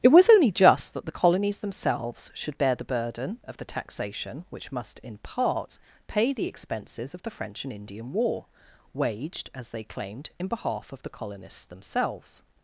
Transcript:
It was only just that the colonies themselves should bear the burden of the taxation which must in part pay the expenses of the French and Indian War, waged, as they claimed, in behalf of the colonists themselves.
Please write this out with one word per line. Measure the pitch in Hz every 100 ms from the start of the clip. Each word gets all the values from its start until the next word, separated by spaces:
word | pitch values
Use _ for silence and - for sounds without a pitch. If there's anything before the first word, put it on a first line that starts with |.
It | 262
was | 311 370
only | 427 254
just | - 185 120 -
that | -
the | -
colonies | - 175 185 202 202
themselves | 202 - 151 123 120 - -
should | - - -
bear | 135
the | 123
burden | 117 123 117 117 139 240
of | - -
the |
taxation | - 117 - - 104 - 98 123 -
which | 98 -
must | 127 - -
in | - 104
part | - - 254 117 - - _ _ -
pay | 214 254
the | 254 160
expenses | - - 110 98 - 127
of | 185
the | 226
French | - 104 104
and | 139
Indian | 104 104 101 120
War, | 180 233 98 - _ - - _
waged, | 135 131 107 151 - -
as | 131 120
they | 113
claimed, | 110 - 98 110 151 _
in | 190
behalf | - - 113 -
of | -
the | -
colonists | - 107 101 92 - -
themselves. | 92 - 247 180 98 - - _ _